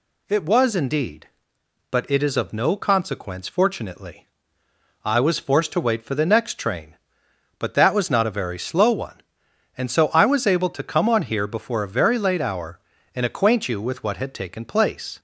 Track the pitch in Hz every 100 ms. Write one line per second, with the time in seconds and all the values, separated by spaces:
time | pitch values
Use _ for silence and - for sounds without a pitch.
0 | _ _ _ 202 156 226 262 202 131 147
1 | 104 78 - _ _ _ _ _ _ 123
2 | - 139 143 127 95 107 127 202 - 196
3 | - 120 - 92 - - 190 - 104 -
4 | 95 - _ _ _ _ _ _ _ _
5 | 107 117 143 160 - 143 165 180 123 113
6 | - 135 160 220 226 - - 87 78 _
7 | _ _ _ _ _ _ 113 - 175 202
8 | 180 123 113 101 90 90 - 165 226 185
9 | 85 - _ _ _ _ _ - 127 -
10 | 156 156 214 277 220 180 180 - - 156
11 | 208 226 120 107 101 107 - 117 98 110
12 | 185 240 196 180 123 92 82 82 _ _
13 | _ 123 123 - 202 233 - 104 113 127
14 | 104 95 135 - 92 - 117 214 185 -
15 | - -